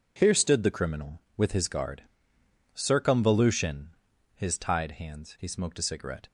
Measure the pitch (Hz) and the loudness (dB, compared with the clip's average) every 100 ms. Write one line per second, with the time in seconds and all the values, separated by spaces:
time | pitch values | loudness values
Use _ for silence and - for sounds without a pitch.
0 | _ - 202 202 - 139 101 - 85 76 | _ 2 4 4 4 4 2 0 -4 -4
1 | 73 80 _ - 104 98 82 73 67 71 | -8 -14 _ -2 0 0 -2 -4 -6 -10
2 | _ _ _ _ _ _ _ - - 139 | _ _ _ _ _ _ _ -10 0 2
3 | - 127 110 107 117 104 85 71 78 _ | 4 4 4 6 4 2 -4 -6 -12 _
4 | _ _ _ _ 95 - - 85 80 69 | _ _ _ _ -6 -6 -2 -2 -2 -8
5 | 82 76 78 - 87 - 87 - - 76 | -12 -12 -16 -12 -10 -8 -8 -6 -8 -6
6 | 65 65 - | -10 -12 -12